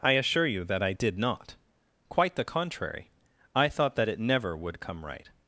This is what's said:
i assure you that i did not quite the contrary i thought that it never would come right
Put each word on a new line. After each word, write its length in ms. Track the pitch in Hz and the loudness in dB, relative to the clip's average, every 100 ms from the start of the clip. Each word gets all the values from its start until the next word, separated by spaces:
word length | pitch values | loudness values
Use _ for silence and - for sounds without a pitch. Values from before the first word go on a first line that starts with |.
i 120 | 131 | 4
assure 340 | 135 131 165 160 | 4 4 2 2
you 160 | 98 | 0
that 160 | 87 95 | 0 0
i 120 | 95 | 0
did 280 | 95 113 90 | 2 0 2
not 380 | 120 104 - - _ _ _ _ _ | -2 -2 -10 -20 _ _ _ _ _
quite 280 | - 180 - | 0 0 0
the 80 | |
contrary 680 | 160 160 175 - 87 - - _ _ _ _ | -4 -4 -4 -6 -8 -8 -14 _ _ _ _
i 140 | 127 147 | 2 2
thought 280 | - 143 - | 2 0 2
that 120 | 110 | 0
it 120 | 90 | 0
never 360 | 113 131 101 80 | 0 0 0 -4
would 240 | 87 82 | -8 -8
come 240 | - 85 | -10 -10
right 240 | 78 67 - _ | -10 -12 -16 _